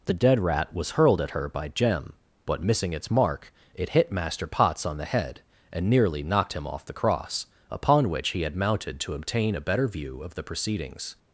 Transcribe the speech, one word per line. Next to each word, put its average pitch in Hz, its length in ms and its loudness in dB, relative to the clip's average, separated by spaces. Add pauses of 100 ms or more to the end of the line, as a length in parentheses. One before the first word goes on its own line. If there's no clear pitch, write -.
The 98 80 0
dead 120 260 6
rat 78 340 0
was - 180 -4
hurled 123 300 6
at 71 100 -4
her 73 160 -4
by 76 200 -6
Jem, 98 460 0 (320)
but 76 180 -2
missing 98 300 0
its - 180 -6
mark, 107 420 0 (200)
it 90 160 -4
hit 170 220 2
Master 82 360 -4
Potts - 380 2
on 78 120 -4
the 73 80 -6
head, 80 360 -2 (320)
and 87 160 0
nearly 92 340 4
knocked 95 300 0
him 76 120 -6
off 69 200 -8
the 82 80 -12
cross, - 540 -2 (220)
upon 143 400 4
which 73 200 -2
he 90 120 -2
had 76 140 -2
mounted 95 460 -2
to 85 120 -6
obtain 107 420 -2
a 73 60 -4
better 120 260 0
view 69 360 -6
of - 120 -10
the - 80 -6
proceedings. 82 720 -6 (180)